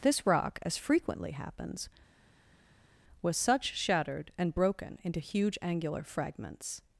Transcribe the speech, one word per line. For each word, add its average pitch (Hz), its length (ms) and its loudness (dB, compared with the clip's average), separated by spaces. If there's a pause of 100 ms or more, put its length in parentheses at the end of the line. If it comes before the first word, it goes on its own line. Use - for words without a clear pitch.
This - 240 4
rock, 175 380 4
as - 140 -2
frequently - 540 0
happens, - 560 -8 (1400)
was 175 140 2
such - 400 2
shattered 151 600 0
and 175 160 0
broken - 500 0
into 170 160 -2
huge 202 440 0
angular 165 400 -2
fragments. - 800 -8 (160)